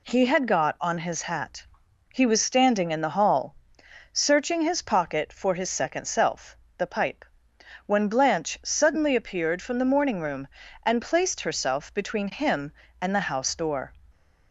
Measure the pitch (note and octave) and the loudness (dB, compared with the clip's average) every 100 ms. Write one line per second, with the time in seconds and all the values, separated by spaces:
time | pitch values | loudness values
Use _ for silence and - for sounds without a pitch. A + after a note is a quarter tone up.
0 | - B3 B3 D#4+ A#3+ F3+ D3+ - F3 E3+ | 0 2 4 2 2 2 2 0 -4 -2
1 | E3+ D#3+ - D#3+ C3 - - _ _ _ | -4 -6 -6 -6 -6 -12 -20 _ _ _
2 | _ - B3+ G#3+ - C4 C4 G#3+ E3+ D#3 | _ 0 2 2 2 4 4 4 -2 -2
3 | D#3 F3+ G3+ D3 D3+ - _ - - - | -2 2 4 2 0 -14 _ -20 -20 -20
4 | - - - D4 C#4+ E4+ D#4 F4+ - G3+ | -10 -4 2 2 2 0 0 -2 0 0
5 | E3+ D#3 - - G3 F3 F#3 - C#3 C#3+ | 2 -4 -4 -4 -2 -2 -4 -4 -4 -4
6 | B2+ - D#3+ - - - _ - F3 A3+ | -4 0 0 0 -16 -20 _ -8 -6 -2
7 | D#3 - - _ _ _ - - - G#3 | -4 -4 -20 _ _ _ -20 -20 -2 0
8 | G#3 A3+ C4+ F3+ - - - - D4+ D#4 | 2 4 4 2 -4 -10 -6 2 2 2
9 | D4+ B3 - F#3 D#3+ F3+ - B3 B3+ C#4 | 0 0 -2 -2 -2 -2 -4 -2 2 2
10 | C#4+ G3 D#3 C3+ C#3 - - - - A#3+ | 0 -2 -4 -6 -12 -18 -20 -4 0 0
11 | - E4 F#4 - E3 - C3+ C3+ - - | 2 0 0 -2 -4 -2 -2 -2 -4 -6
12 | G3 G#3+ G3+ - C#4+ D#3 D3 - - _ | -4 -4 -4 -2 0 0 -4 -14 -20 _
13 | F#3 G3+ F3 C3+ - - D#3+ C#3 C3 - | -2 -2 -2 -4 -4 -4 -4 -4 -6 -16
14 | - _ _ _ _ | -20 _ _ _ _